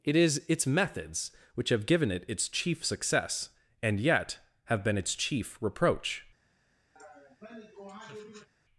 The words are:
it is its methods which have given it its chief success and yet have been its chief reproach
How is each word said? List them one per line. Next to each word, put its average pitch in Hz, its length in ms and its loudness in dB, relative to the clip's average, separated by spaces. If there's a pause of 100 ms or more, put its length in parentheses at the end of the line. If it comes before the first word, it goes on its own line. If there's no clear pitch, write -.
it 147 120 2
is 160 320 6
its 160 180 2
methods 131 640 -2 (240)
which - 140 -2
have 107 160 2
given 156 260 4
it 90 160 -2
its - 220 -2
chief - 340 -2
success - 680 -2 (340)
and 107 160 2
yet 120 400 2 (260)
have 107 180 0
been 104 140 2
its 95 160 -2
chief - 480 -4
reproach - 640 0 (2500)